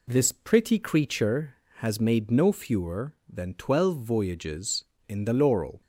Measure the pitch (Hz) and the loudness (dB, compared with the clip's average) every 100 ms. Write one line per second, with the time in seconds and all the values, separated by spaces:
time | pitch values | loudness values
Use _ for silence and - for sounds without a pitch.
0 | - 123 123 - - 226 226 220 - 160 | 0 0 0 -4 2 2 4 -2 2 0
1 | 147 - 107 131 151 _ _ - 113 107 | 0 0 0 0 -4 _ _ -6 -4 0
2 | 113 117 107 120 185 208 - 107 85 90 | 2 2 2 4 4 0 -2 -2 -2 -6
3 | 143 _ - 110 90 90 - 139 185 156 | -8 _ -14 -10 -8 -8 -2 2 2 -2
4 | 113 113 95 87 80 78 98 - _ _ | -2 0 0 -4 -6 -8 -6 -8 _ _
5 | - 104 104 123 147 107 71 - | -10 -4 -2 2 4 2 -2 -10